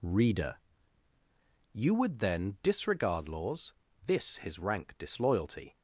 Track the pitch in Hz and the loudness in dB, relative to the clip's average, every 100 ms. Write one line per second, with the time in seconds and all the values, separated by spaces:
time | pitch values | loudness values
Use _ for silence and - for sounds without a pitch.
0 | 87 87 120 85 71 - _ _ _ _ | 2 4 4 4 -4 -6 _ _ _ _
1 | _ _ _ _ _ _ _ 104 135 220 | _ _ _ _ _ _ _ 0 2 4
2 | 254 123 98 85 95 98 190 202 - 190 | 0 0 0 2 -2 0 0 0 0 0
3 | 104 82 78 80 87 165 - _ _ _ | 2 0 -4 -4 -4 -6 -10 _ _ _
4 | - 185 - - - 73 92 104 - - | -2 0 0 -6 -8 -4 -2 -2 -4 -12
5 | 73 - 127 113 76 - 58 _ | -10 0 2 4 0 -10 -14 _